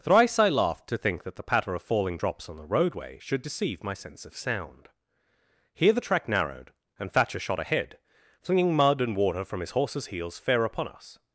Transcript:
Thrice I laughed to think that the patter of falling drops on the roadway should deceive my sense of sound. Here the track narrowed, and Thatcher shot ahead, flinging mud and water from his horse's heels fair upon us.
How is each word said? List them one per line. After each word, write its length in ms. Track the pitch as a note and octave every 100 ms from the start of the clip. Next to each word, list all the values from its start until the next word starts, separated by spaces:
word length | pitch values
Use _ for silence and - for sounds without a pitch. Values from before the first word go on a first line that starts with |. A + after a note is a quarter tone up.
Thrice 380 | - G3+ A#3 -
I 100 | G#3
laughed 380 | C3+ F2+ D#2+ -
to 100 | A#2
think 240 | G#2+ E2
that 120 | F#2+
the 80 | -
patter 320 | - A#2+ G2+
of 80 | F2
falling 340 | - A2 F#2
drops 340 | E2+ G2 - -
on 60 |
the 100 | D#2
roadway 540 | D2+ A2 F3+ F2+ B1+ C2
should 220 | - C3+
deceive 420 | D3 - F3 E2+
my 120 | G2
sense 320 | G2 - - -
of 100 | -
sound. 540 | - A2 D#2 C2 - _ _ _ _ _ _ _ _
Here 200 | - F3
the 80 | A3
track 260 | - F3 -
narrowed, 440 | G2+ D2+ C2 C2+ _ _ _
and 100 | G2
Thatcher 300 | C3 A#2 G2
shot 200 | - F2+
ahead, 360 | D#2+ D3+ C#2+ - _ _ _ _
flinging 340 | - F#3+ F3+ D#3
mud 240 | C#3 C#3+
and 160 | A#2+ G2
water 300 | G2 F2 G2
from 160 | F#2+
his 80 | E2+
horse's 380 | - C#3 C#3+ -
heels 300 | F2 E2+ -
fair 280 | - A#2+ A2+
upon 220 | - C#3+
us. 300 | - - - _